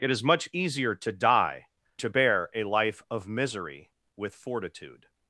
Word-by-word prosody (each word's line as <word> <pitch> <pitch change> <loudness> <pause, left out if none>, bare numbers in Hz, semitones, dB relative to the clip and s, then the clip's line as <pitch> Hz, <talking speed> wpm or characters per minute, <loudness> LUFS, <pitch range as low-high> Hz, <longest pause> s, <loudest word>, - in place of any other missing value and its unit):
It 135 - +1
is 125 -3 -1
much 165 +4 +4
easier 140 - -1
to 110 - -5
die 95 - +3 0.3
to - - -4
bear 130 -1 +3
a 110 - -1
life 110 +1 0
of 110 -4 -6
misery 105 - -5 0.2
with - - -8
fortitude." - - -10
115 Hz, 160 wpm, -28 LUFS, 105-135 Hz, 0.3 s, much